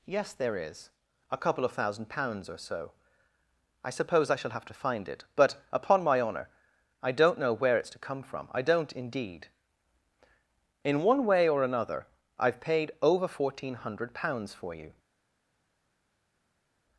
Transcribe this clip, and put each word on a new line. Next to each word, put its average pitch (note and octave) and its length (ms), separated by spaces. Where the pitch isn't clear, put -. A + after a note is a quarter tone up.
"Yes, G3 260
there A#2 240
is. D#2+ 320
A - 80
couple - 260
of B2 100
thousand A2 360
pounds A2 400
or E2+ 80
so. E2+ 360
I B2+ 80
suppose D3+ 400
I C#3+ 40
shall - 140
have A2+ 160
to - 160
find A2+ 260
it. - 180
But, - 260
upon F#3+ 320
my C#3 160
honour, G#2 300
I C3 80
don't D#3 260
know B2+ 160
where A#2+ 240
it's - 140
to - 100
come C3+ 240
from; - 300
I B2+ 80
don't, D#3 320
indeed. A#2+ 560
In C#3+ 180
one B3+ 220
way F3+ 240
or C#3 160
another, A2+ 420
I've A#2+ 220
paid D#3+ 320
over F3 240
fourteen C3+ 480
hundred A2+ 380
pounds A#2+ 420
for F2 180
you." D#2 200